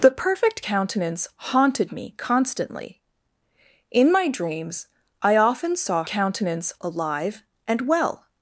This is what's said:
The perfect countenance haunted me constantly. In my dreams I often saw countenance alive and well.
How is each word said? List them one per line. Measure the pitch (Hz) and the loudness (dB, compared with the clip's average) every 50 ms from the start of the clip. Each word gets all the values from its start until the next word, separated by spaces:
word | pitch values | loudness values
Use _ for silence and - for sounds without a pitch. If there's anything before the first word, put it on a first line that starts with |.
The | - 262 | 8 6
perfect | 262 - - 381 381 - - 440 440 - | 6 6 -4 -4 -2 2 0 0 0 -2
countenance | - - 208 196 190 190 - 214 175 165 165 165 - - _ | -6 -2 -2 0 -2 -2 -2 -2 -2 -2 -4 -6 -10 -12 _
haunted | _ - - 247 262 269 269 262 - 190 - | _ -10 0 2 4 4 4 2 0 -2 -2
me | - - - - _ | -2 -12 -12 -12 _
constantly. | - - - 240 254 262 - - - 160 - - - - - - _ _ _ _ _ _ _ _ _ _ _ _ _ _ _ _ _ _ _ | -14 -4 0 0 0 0 0 -2 -6 -6 -6 -8 -12 -12 -14 -16 _ _ _ _ _ _ _ _ _ _ _ _ _ _ _ _ _ _ _
In | - 240 254 302 | 2 4 6 6
my | 359 381 370 302 | 4 4 2 0
dreams | 247 - 175 165 156 160 160 165 165 - - _ _ _ _ _ _ _ | -2 -2 -4 -4 -4 -6 -8 -10 -10 -12 -14 _ _ _ _ _ _ _
I | - 202 214 | 2 4 4
often | 214 214 233 247 - - 339 359 | 6 4 4 2 0 -4 -4 -4
saw | 349 - - 185 165 160 | -4 -2 -2 -2 -2 -2
countenance | - - 208 196 196 196 - 214 175 165 170 170 - - _ | -2 -2 -2 0 0 0 -2 -2 -2 -2 -4 -6 -10 -10 _
alive | - 175 165 170 165 156 147 147 156 202 214 - _ _ _ _ _ | -8 -6 -4 -4 -4 -2 -2 -2 -4 -6 -6 -8 _ _ _ _ _
and | - 226 233 | -4 -2 -2
well. | 254 262 320 339 285 - - - _ _ _ _ | 0 0 0 0 0 -2 -4 -8 _ _ _ _